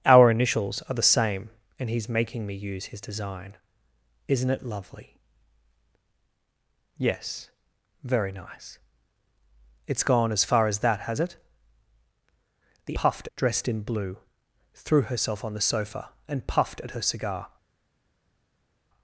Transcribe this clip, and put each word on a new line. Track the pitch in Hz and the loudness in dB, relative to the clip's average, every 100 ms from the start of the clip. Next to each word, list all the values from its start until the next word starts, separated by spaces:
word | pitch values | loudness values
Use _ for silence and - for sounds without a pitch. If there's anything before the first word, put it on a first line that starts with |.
"Our | - 127 120 | 10 10 10
initials | 113 123 120 104 104 | 6 0 0 -2 -6
are | - | -6
the | 117 | 0
same | - - 110 98 101 - _ _ | 2 4 2 -2 -8 -20 _ _
and | 120 | -4
he's | 120 107 | -4 -2
making | 117 117 120 104 | -2 -2 -4 -6
me | |
use | 101 101 95 - | -6 -6 -8 -8
his | 101 | -12
design. | - 104 101 95 92 - _ _ _ _ _ _ - | -10 -8 -6 -8 -12 -18 _ _ _ _ _ _ -2
Isn't | 131 127 | 0 2
it | 131 | -2
lovely?" | 123 104 - - - _ _ _ _ _ _ _ _ _ _ _ _ _ _ _ _ _ _ - | -4 -8 -10 -18 -20 _ _ _ _ _ _ _ _ _ _ _ _ _ _ _ _ _ _ -2
"Yes, | 127 92 - - - _ _ _ _ _ | -2 -2 -10 -14 -16 _ _ _ _ _
very | 127 123 98 | -2 0 0
nice. | 95 90 - - - _ _ _ _ _ _ _ _ - _ - | -6 -14 -16 -18 -20 _ _ _ _ _ _ _ _ -20 _ -6
It's | 131 | -4
gone | - 123 113 | 2 2 2
as | 107 - | 0 2
far | 120 110 | 4 4
as | 104 | 2
that, | 120 104 | 0 0
has | - 113 | -4 -4
it?" | 175 - _ _ _ _ _ _ _ _ _ _ _ _ _ _ - | -4 -6 _ _ _ _ _ _ _ _ _ _ _ _ _ _ -8
The | |
puffed, | 143 143 - - | 2 0 0 -14
dressed | - 123 - - | -2 0 0 -2
in | 110 | -4
blue, | 104 110 95 95 _ _ _ _ _ | -2 -2 -4 -8 _ _ _ _ _
threw | - - 151 | -20 2 2
herself | 107 123 - 104 | 4 -4 -4 -4
on | 113 | -6
the | 104 | -4
sofa | - 110 104 104 - _ - | -2 -2 -4 -8 -12 _ -6
and | 143 - | -6 0
puffed | - - - | 2 0 -4
at | 123 | -10
her | 123 | -4
cigar. | - 107 107 92 95 _ _ _ _ _ _ _ _ _ _ _ _ _ _ _ | -4 -4 -4 -6 -8 _ _ _ _ _ _ _ _ _ _ _ _ _ _ _